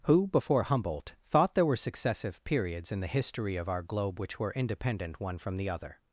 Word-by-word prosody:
Who, 175 +6 +7
before 145 -9 +4
Humboldt, 105 - -1
thought 170 +5 +5
there 180 - +6
were 140 -5 +3
successive - - -1
periods 85 0 -1
in 100 -2 -3
the 95 - -3
history 120 -7 -1
of 85 +1 -4
our 90 -2 -2
globe 100 0 -3
which 95 - -6
were 105 -3 -2
independent 110 -8 -3
one 90 -3 -5
from 95 +2 -5
the 95 0 -2
other? 85 -2 -7
100 Hz, 205 wpm, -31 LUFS, 90-130 Hz, -, Who